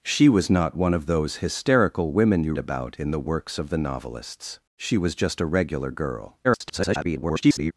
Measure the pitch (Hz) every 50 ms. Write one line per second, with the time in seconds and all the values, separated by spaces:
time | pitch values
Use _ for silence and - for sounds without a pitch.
0 | _ - - - 147 147 117 95 82 - 95 90 82 78 - 80 90 87 87 85
1 | 76 80 85 80 78 73 - - - 82 - - - 139 131 127 107 85 - -
2 | 85 78 71 101 113 110 98 85 78 78 76 64 64 67 69 65 64 62 - -
3 | 76 73 76 76 67 76 80 78 - - - - 78 71 85 80 76 69 67 64
4 | - 62 58 60 - - - _ - - - _ _ _ _ _ - - 123 101
5 | 87 87 82 - 101 85 - - 90 78 80 92 90 73 80 67 67 67 62 -
6 | 76 67 60 53 50 - _ _ _ 131 117 - - - - - 92 92 101 -
7 | - 87 78 67 78 85 80 78 - 147 - - 71 82 -